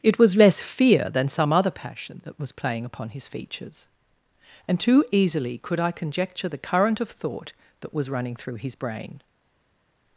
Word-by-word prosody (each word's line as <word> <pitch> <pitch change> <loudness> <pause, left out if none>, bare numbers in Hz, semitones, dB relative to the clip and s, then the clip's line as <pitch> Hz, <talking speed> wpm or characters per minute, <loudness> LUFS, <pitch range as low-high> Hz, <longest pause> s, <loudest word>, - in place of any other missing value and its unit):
It 220 -2 +4
was 230 -5 +7
less 210 -4 +8
fear 255 -5 +3
than 130 +1 0
some 155 +1 0
other 185 +2 +3
passion - - -13
that - - -16
was 140 -3 -7
playing 115 -2 -5
upon 115 -2 -11
his 135 0 -12
features; - - -12 0.8
and 180 -1 0
too 260 - +5
easily 155 -12 0
could 170 -1 -5
I 170 0 0
conjecture 180 +3 -5
the 145 - -9
current 200 +9 +1
of 235 -3 -5
thought - - -9 0.3
that - - -13
was 145 -3 -4
running 125 -2 -5
through 125 +1 -11
his 125 +2 -9
brain. 115 -5 -9
165 Hz, 175 wpm, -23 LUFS, 130-195 Hz, 0.8 s, less